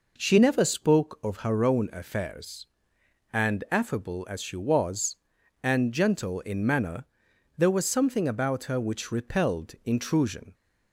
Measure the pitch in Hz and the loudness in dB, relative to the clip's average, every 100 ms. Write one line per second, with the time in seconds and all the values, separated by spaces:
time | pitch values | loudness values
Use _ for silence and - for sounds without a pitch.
0 | _ _ - 202 254 277 - - - 156 | _ _ 2 6 6 6 0 2 4 4
1 | 151 - 107 101 113 110 120 127 104 92 | 4 -6 -8 -4 -2 2 4 2 0 -6
2 | 85 107 87 - - - - _ _ _ | -6 -6 -6 -10 -16 -18 -20 _ _ _
3 | _ _ _ 110 110 104 - 196 233 113 | _ _ _ 0 0 0 -2 -2 0 -6
4 | 95 90 92 98 - 92 107 151 90 101 | -6 -8 -8 -10 -8 -6 0 2 2 -2
5 | - - _ _ _ _ 131 131 123 123 | -6 -6 _ _ _ _ 0 2 2 2
6 | 208 196 98 90 104 98 107 143 90 82 | 0 0 -4 -6 -4 -2 0 0 -2 -6
7 | - _ _ _ _ - 175 190 175 262 | -12 _ _ _ _ 0 2 2 0 0
8 | 269 240 156 110 135 131 - 127 110 110 | 2 2 -2 0 -2 -2 -2 -2 -2 -4
9 | - 117 - 190 151 85 85 - - 120 | -4 -4 -2 0 0 -2 -8 -10 -2 -2
10 | - 160 123 - - _ _ _ _ | 0 0 0 -4 -16 _ _ _ _